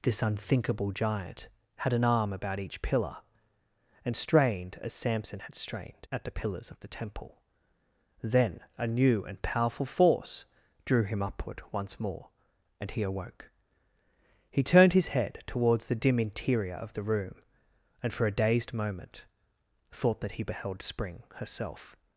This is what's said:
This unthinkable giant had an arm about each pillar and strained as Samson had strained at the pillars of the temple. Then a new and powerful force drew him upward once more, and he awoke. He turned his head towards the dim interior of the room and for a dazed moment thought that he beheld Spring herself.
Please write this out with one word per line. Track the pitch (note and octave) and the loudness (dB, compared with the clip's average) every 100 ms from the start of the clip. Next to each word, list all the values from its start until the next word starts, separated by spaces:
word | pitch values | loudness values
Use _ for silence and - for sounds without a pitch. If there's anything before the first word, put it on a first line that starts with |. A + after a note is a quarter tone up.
This | - A2 | 2 2
unthinkable | A2+ G#2 - C3 - G#2 G2+ | 0 -2 0 0 0 -2 -4
giant | G2 A2 G#2+ F2+ - - _ _ - | -2 -2 -2 -6 -12 -16 _ _ -6
had | - | 0
an | A#2+ | 2
arm | A#2+ A#2 G#2 | 4 4 2
about | F#2+ G2+ G2 | -2 -4 -4
each | F#2+ - | -6 -6
pillar | - C3 F#2 - _ _ _ _ _ _ _ _ | 0 0 0 -8 _ _ _ _ _ _ _ _
and | B2 | -6
strained | A#2 - D#3 C3 F#2+ F2+ - | -4 4 6 6 0 -8 -8
as | - | -6
Samson | - B2 A2+ G#2+ G2 | -2 -2 -2 -4 -10
had | - - | -10 -8
strained | - G#2+ - - - | -6 -8 -10 -18 -10
at | B2+ | -8
the | - | -6
pillars | - A2 F#2 A#2+ | -4 -4 -4 -8
of | - | -12
the | - | -12
temple. | - A2 - - - _ _ _ _ _ _ _ _ | -8 -8 -8 -12 -18 _ _ _ _ _ _ _ _
Then | A2+ B2+ A2+ E2 - - | 2 4 4 -2 -16 -6
a | A#2 | -2
new | A#2 C3 A2 | 4 6 4
and | - F#2+ | 0 -6
powerful | - A#2+ A#2 - C3+ | -4 0 0 0 -6
force | - F3+ C3+ - - - _ _ _ | 6 6 6 -2 -12 -12 _ _ _
drew | - B2+ | 2 2
him | G2 G#2+ | 2 -2
upward | G2 - - G2+ - | -4 -4 -8 -10 -8
once | G#2 G2+ - | -6 -6 -6
more, | G#2+ E2 - _ _ _ _ _ | -6 -8 -14 _ _ _ _ _
and | G#2 | -6
he | - | -4
awoke. | G2 F#2+ F2 _ - _ _ _ _ _ _ _ _ _ _ | -2 -4 -8 _ -20 _ _ _ _ _ _ _ _ _ _
He | - | -2
turned | B2+ F3+ F#3 | 6 8 10
his | F#3 - | 6 2
head | C3+ G#2 - - | -2 -2 -6 -6
towards | B2 A#2 A#2 - | 2 4 4 0
the | A2+ | 0
dim | C3+ B2 | 2 2
interior | G#2+ - - A#2+ F#2+ F2+ | 0 -2 0 0 0 -6
of | A2+ | -8
the | - | -6
room | G#2 G#2+ F#2+ - _ _ _ _ _ _ | -2 -2 -2 -12 _ _ _ _ _ _
and | A#2+ | -6
for | - A2 | 0 0
a | |
dazed | G2+ A2 A#2 - | 2 2 2 0
moment | A2+ G#2+ F#2 - - - _ _ _ _ _ _ | -4 -4 -4 -10 -18 -20 _ _ _ _ _ _
thought | - A#2+ A2 | 0 0 0
that | G#2 | -6
he | - | -6
beheld | G#2+ - G2+ F#2+ | -6 -6 -6 -6
Spring | - - G2 F2 - - | -6 -4 -8 -8 -18 -10
herself. | - - G2+ A#1+ - - _ | -8 -6 -6 -10 -18 -20 _